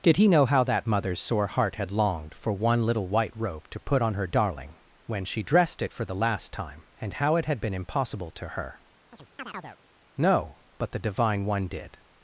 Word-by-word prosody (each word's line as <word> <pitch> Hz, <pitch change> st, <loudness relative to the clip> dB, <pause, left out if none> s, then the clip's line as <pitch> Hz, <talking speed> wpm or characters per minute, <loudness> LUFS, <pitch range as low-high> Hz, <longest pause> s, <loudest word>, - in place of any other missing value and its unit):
Did 165 Hz, -3 st, +6 dB
he 210 Hz, +2 st, +8 dB
know 155 Hz, -8 st, +7 dB
how 135 Hz, -1 st, +5 dB
that 125 Hz, -1 st, 0 dB
mother's 100 Hz, -4 st, 0 dB
sore 105 Hz, -3 st, +1 dB
heart 100 Hz, 0 st, 0 dB
had 100 Hz, -3 st, -5 dB
longed 95 Hz, -7 st, -1 dB
for 110 Hz, -, -3 dB
one 115 Hz, +4 st, +2 dB
little 110 Hz, -4 st, 0 dB
white 110 Hz, +3 st, 0 dB
robe 95 Hz, -9 st, -6 dB
to -, -, -9 dB
put 135 Hz, -2 st, +1 dB
on 110 Hz, -3 st, +1 dB
her 100 Hz, -1 st, -2 dB
darling, 85 Hz, -6 st, -1 dB, 0.3 s
when 100 Hz, -4 st, -4 dB
she 110 Hz, +3 st, -2 dB
dressed 170 Hz, +6 st, +4 dB
it -, -, -5 dB
for 115 Hz, -, -5 dB
the 95 Hz, -, -7 dB
last 110 Hz, +1 st, -1 dB
time, -, -, -9 dB, 0.2 s
and 105 Hz, -3 st, -6 dB
how 145 Hz, +3 st, +2 dB
it 165 Hz, -, +1 dB
had 150 Hz, -6 st, -1 dB
been 105 Hz, -3 st, -3 dB
impossible 95 Hz, -, -3 dB
to -, -, -10 dB
her? -, -, -8 dB, 1.4 s
No, -, -, +3 dB, 0.2 s
but -, -, -4 dB
the -, -, -4 dB
Divine 105 Hz, -1 st, 0 dB
One 100 Hz, -2 st, -1 dB
did. -, -, -11 dB
110 Hz, 205 wpm, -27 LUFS, 95-120 Hz, 1.4 s, he